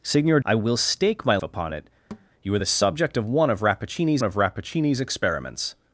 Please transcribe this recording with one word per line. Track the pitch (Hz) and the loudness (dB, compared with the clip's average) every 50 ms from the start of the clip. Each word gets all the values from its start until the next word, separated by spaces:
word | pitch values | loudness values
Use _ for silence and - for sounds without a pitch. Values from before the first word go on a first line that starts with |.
| _ | _
Signor | - - 147 147 160 160 147 - | 0 0 2 4 4 4 2 4
I | - 107 | 2 0
will | 113 104 117 120 | 2 2 0 0
stake | 120 - - - - 185 208 220 - - | 0 0 -2 0 0 0 0 0 0 0
my | 123 107 95 | 0 2 2
upon | 82 78 - 90 85 80 78 | 0 -4 -6 -6 -6 -6 -6
it, | 76 - - _ _ _ _ - - _ _ _ _ | -8 -10 -14 _ _ _ _ -18 -18 _ _ _ _
you | _ 98 101 | _ -2 0
are | |
the | 101 98 | 0 0
subject | - - - 202 196 165 147 170 147 - | 0 2 2 2 2 2 0 -2 0 0
of | 123 107 | -2 -2
one | 107 127 156 160 139 | 0 2 2 2 2
of | 110 101 | 2 2
Rappaccini's | 107 107 98 - - - - - 170 160 151 135 123 | 2 0 0 0 -4 -10 -4 -2 0 0 2 0 0
of | 98 90 | 0 2
Rappaccini's | 104 101 92 - - - - - 165 151 147 139 123 | 2 2 2 0 -6 -12 -6 -4 -2 0 0 0 0
experiments!" | 135 - - - - 92 80 71 64 64 60 - - - - _ _ _ | -2 -6 -4 -2 0 0 0 -2 -6 -10 -10 -8 -10 -10 -10 _ _ _